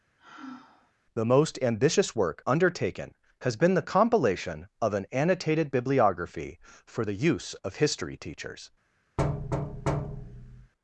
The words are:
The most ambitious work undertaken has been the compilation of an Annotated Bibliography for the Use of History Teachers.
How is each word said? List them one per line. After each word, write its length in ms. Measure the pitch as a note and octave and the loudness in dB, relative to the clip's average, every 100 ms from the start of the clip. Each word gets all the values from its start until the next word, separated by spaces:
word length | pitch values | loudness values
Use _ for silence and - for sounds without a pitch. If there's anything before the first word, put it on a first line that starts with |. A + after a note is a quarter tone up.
| _ _ - - C4 B3+ - _ _ _ _ | _ _ -20 -18 -16 -18 -20 _ _ _ _
The 100 | - | -2
most 320 | A2+ C3 D#3+ - | 4 6 4 0
ambitious 520 | B2 A2 C#3+ G3+ F#3+ | 0 2 2 4 0
work 280 | A2 F2 - - | 0 0 0 0
undertaken 680 | D3 F3+ F3 G#2 E2 C#2 _ _ _ | 2 2 2 -4 -4 -12 _ _ _
has 120 | B2+ | -4
been 200 | G#2+ E3+ | 2 2
the 140 | F3+ - | 2 2
compilation 760 | F#3 A#3 A#3 A#2+ F2+ F#2 D#2 F2 _ | 2 4 4 4 0 -6 -10 -14 _
of 120 | A2 | 0
an 140 | G2+ G2 | 0 -2
Annotated 580 | B2+ D#3+ F3+ D#3+ D#3 D3+ | -2 0 0 0 0 0
Bibliography 880 | B2+ A#2+ C3+ G#2+ F2 F2 E2+ C#2+ D2+ - - - | -2 2 4 4 2 -6 -8 -10 -14 -20 -20 -10
for 180 | - | -6
the 80 | G#2 | -4
Use 400 | G2 D#3+ G2 - - | 0 0 0 -4 -8
of 140 | G2 - | -10 0
History 400 | D3 - D2 C2+ | 0 0 -8 -8
Teachers. 540 | - - - - - _ _ _ _ - - - - - - - - - - - - - - - - _ | -12 -12 -14 -14 -20 _ _ _ _ -4 -2 -4 -4 -6 -6 -6 -2 -2 -4 -10 -14 -16 -18 -20 -20 _